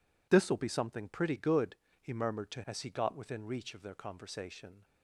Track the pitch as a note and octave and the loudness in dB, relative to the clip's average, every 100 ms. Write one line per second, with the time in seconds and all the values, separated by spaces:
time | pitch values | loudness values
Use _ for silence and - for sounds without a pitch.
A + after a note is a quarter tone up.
0 | _ _ _ F#3 - B2+ A#2 - A#2 A#2 | _ _ _ 8 8 0 0 0 -2 -4
1 | G#2 - E3+ C3+ D#3 D#3+ G#2+ - _ _ | -10 -4 -2 0 4 4 2 -4 _ _
2 | - A#2 A#2 G#2+ G#2 B2 G#2+ - A#2+ A2 | -8 -2 0 -2 -6 -10 -8 -8 -8 0
3 | A2+ - A2+ A2+ G#2+ B2 - G2+ G2 F#2 | 0 -2 -8 -8 -4 -6 -6 -12 -12 -10
4 | G#2 F#2 G2+ - F#2 - G2 G2 _ _ | -12 -10 -10 -8 -8 -10 -16 -20 _ _